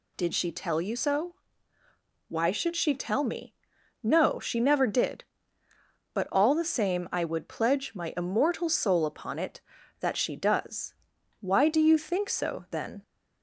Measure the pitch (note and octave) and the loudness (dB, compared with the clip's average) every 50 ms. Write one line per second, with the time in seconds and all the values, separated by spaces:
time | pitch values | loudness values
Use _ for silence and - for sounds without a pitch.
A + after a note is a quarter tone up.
0 | _ _ _ - F3 E3+ - - - E3+ E3 - - F3 D#3 D#3+ F3+ G3+ A#3 A#3+ | _ _ _ -2 -2 -2 -2 -2 -4 -4 -6 -6 -4 -2 -2 -2 -2 -2 -4 -2
1 | - D4 C#4+ D4 E4+ F4 - _ _ _ _ _ _ _ _ _ _ _ _ _ | -2 0 0 0 -2 -4 -10 _ _ _ _ _ _ _ _ _ _ _ _ _
2 | _ _ _ _ _ _ E3 D#3+ E3+ F3 G#3+ - - E4+ E4+ - - D#4 C#4 - | _ _ _ _ _ _ -2 0 0 0 0 0 -4 -4 -2 0 0 0 0 -2
3 | - - G#3 C4 D4 A3+ E3 - - - _ _ _ _ _ _ _ _ _ _ | -2 -2 0 0 0 0 -2 -4 -8 -12 _ _ _ _ _ _ _ _ _ _
4 | - G#3+ D4 E4 C#4+ F#3+ - - - - - A#3 A#3 C4+ D4 C#4 C4+ A3 G3 C4 | 0 2 4 4 4 4 2 -2 -6 -4 -2 0 2 4 4 4 2 2 2 0
5 | G#3+ - - - - _ _ _ _ _ _ _ _ _ _ _ _ _ _ _ | 0 0 -4 -12 -16 _ _ _ _ _ _ _ _ _ _ _ _ _ _ _
6 | _ _ _ G3+ - - - F#3+ G3+ A#3+ D4+ D#4+ E4 - - - G#3+ F#3+ F3+ F3+ | _ _ _ -4 -4 0 2 4 4 4 4 2 0 -2 -2 0 0 0 0 -2
7 | F3+ - - F3+ E3+ D#3 E3 E3 D#3+ - - - A3+ A#3+ C#4 C4+ - - - F#3 | -2 -2 -2 -2 -2 0 -2 -4 -4 -8 -2 0 2 2 2 0 -2 -8 -8 -6
8 | E3+ D#3+ - F3+ F3 F3 F#3+ G#3+ C#4 E4+ E4+ - F4 D#4+ - - - G#3+ F#3 E3+ | -6 -4 -4 -4 -4 0 2 2 2 2 0 -2 -2 -4 -2 -2 0 2 2 2
9 | D#3+ D3+ - - - B2+ C#3 D3+ F3+ G#3 _ - _ _ - - - _ _ _ | 2 0 -2 -6 -8 -8 -6 -6 -6 -8 _ -18 _ _ -20 -20 -20 _ _ _
10 | - F3 - - - - D3 - - G3+ G#3 - - - - - - - _ _ | -4 -2 -2 -2 -4 -4 -4 -2 2 2 2 2 -2 -6 -10 -10 -12 -12 _ _
11 | _ _ _ _ _ _ _ _ - F#3 F#3+ G#3+ C#4 D#4+ D4 D#4+ D#4 D#4 D#4+ D4+ | _ _ _ _ _ _ _ _ -2 2 4 4 4 4 4 4 6 6 4 4
12 | - - E4+ G4 G#4 G4 - - - - - - F#3 _ - D#3 C3+ E2+ - G3+ | 2 -2 -2 -2 -2 -2 -4 -4 -2 -4 -4 -6 -8 _ -6 -6 -6 -6 -10 -14
13 | - _ _ _ _ _ _ _ | -16 _ _ _ _ _ _ _